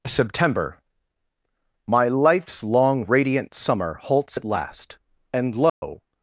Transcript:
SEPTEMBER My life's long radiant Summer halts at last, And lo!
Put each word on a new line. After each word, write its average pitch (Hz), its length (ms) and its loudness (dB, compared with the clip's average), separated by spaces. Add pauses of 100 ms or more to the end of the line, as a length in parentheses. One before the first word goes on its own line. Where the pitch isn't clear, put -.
SEPTEMBER 113 720 -2 (1040)
My 120 220 2
life's 151 560 0
long 127 420 2
radiant 131 480 0
Summer 90 420 -2
halts 139 440 -2
at 139 100 -6
last, - 540 -8 (340)
And 127 220 -2
lo! 117 480 -2 (200)